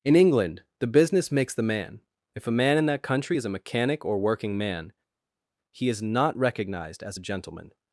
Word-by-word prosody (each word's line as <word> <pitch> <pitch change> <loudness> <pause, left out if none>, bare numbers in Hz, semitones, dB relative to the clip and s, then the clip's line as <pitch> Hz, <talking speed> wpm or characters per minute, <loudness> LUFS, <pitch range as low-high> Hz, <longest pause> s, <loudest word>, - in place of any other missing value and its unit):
"In 145 +3 +6
England, 180 +1 +5 0.2
the 130 - -1
business 165 +7 +4
makes 135 -2 +1
the - - -3
man." 110 -5 -3 0.3
If - - -12
a 115 0 +1
man 140 +5 +4
in 155 - +3
that 145 -1 -1
country 135 +6 -1
is 125 - -2
a - - -3
mechanic 120 +9 -2
or 105 - -1
working 105 0 -1
man, 95 -6 -5 0.8
he 125 - -3
is 110 -3 -2
not 125 +8 +1
recognized 100 -10 -3
as 100 -3 -9
a - - -9
gentleman. 95 0 -10
120 Hz, 195 wpm, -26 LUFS, 105-140 Hz, 0.8 s, In